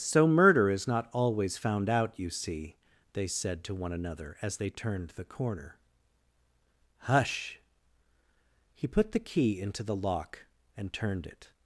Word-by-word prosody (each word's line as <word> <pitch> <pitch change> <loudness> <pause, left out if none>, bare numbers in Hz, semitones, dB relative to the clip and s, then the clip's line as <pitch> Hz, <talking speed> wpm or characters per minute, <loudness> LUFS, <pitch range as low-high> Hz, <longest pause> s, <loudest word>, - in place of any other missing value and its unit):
'So 155 0 +6
murder 165 - +8
is 95 0 -2
not 115 -1 0
always 110 -6 0
found 105 -3 -1
out, 115 0 +1
you 90 -2 -6
see,' 80 -2 -6 0.4
they 100 -1 -3
said 90 -2 -3
to 100 +3 -7
one 90 -2 -6
another 80 -3 -8
as 105 -2 -4
they 100 -2 -3
turned 95 -6 -6
the 95 - -11
corner. 100 - -7 1.2
Hush! - - +1 1.1
He - - -5
put 215 +1 +2
the 230 - +1
key 130 - 0
into 100 +4 -6
the 110 -1 -3
lock, 95 -2 -5 0.3
and 95 -2 -8
turned 95 -7 -4
it. - - -20
100 Hz, 155 wpm, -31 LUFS, 90-115 Hz, 1.2 s, murder